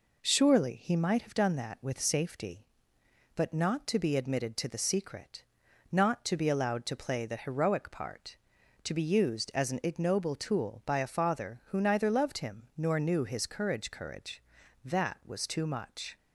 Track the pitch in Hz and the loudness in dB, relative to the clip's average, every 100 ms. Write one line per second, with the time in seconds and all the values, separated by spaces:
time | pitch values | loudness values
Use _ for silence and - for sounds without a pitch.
0 | _ _ - - 285 254 131 117 - 170 | _ _ 0 4 6 6 4 -4 -2 0
1 | 170 233 - - 196 151 117 101 135 127 | 2 0 0 2 2 2 -4 -6 -6 -2
2 | - 147 170 - 101 92 _ _ _ _ | 0 0 -2 -6 -10 -10 _ _ _ _
3 | _ _ _ - 160 156 175 262 - 214 | _ _ _ -4 -2 2 0 0 0 0
4 | 165 143 127 131 117 113 131 - - 190 | 2 2 2 -2 -2 -4 -6 -4 0 0
5 | - 101 - - _ _ _ _ _ 175 | -2 -16 -16 -20 _ _ _ _ _ 4
6 | 202 240 - 165 156 143 123 120 - 131 | 4 2 -2 0 2 2 2 -2 -4 -8
7 | - 123 113 113 - 127 175 185 - - | -4 -2 -2 -6 -4 2 2 2 -4 -10
8 | - - - - _ _ _ _ - 160 | -10 -10 -18 -20 _ _ _ _ -4 -2
9 | 156 208 165 113 - 135 127 131 170 160 | 4 4 4 0 -2 0 0 0 -2 0
10 | 170 196 170 139 - 196 107 107 - 139 | 2 2 0 -4 0 0 0 -6 -2 0
11 | 131 - 170 156 98 120 - 196 202 208 | 0 0 0 0 -4 -10 -6 0 2 2
12 | 214 233 285 - 117 101 117 - 160 156 | 2 2 0 -4 -8 -10 -14 -4 0 2
13 | 151 175 113 117 - - 208 120 - - | 2 0 0 -4 -6 -4 -4 -2 -6 -10
14 | 82 50 - - _ - - _ 127 180 | -10 -10 -14 -16 _ -20 -20 _ -4 -2
15 | 151 - - 101 - - 160 127 113 - | -2 -6 -12 -8 -4 -2 -2 -4 -8 -12
16 | - - _ | -12 -14 _